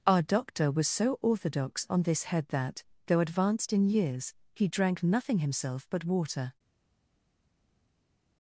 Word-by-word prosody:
Our 185 -3 +7
doctor 200 - 0
was 155 +1 +2
so 245 +10 +1
orthodox 170 -12 -1
on 180 - +2
this 165 -3 +1
head 165 -5 -2
that, 130 -4 -4 0.2
though 170 -1 +4
advanced 185 +7 +1
in 200 -2 +4
years, 165 -12 0 0.2
he 210 - +2
drank 185 0 0
nothing 230 +7 +2
himself 135 -2 -3
but 180 -3 -3
water. 150 -8 -2
175 Hz, 135 wpm, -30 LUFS, 150-200 Hz, 0.2 s, Our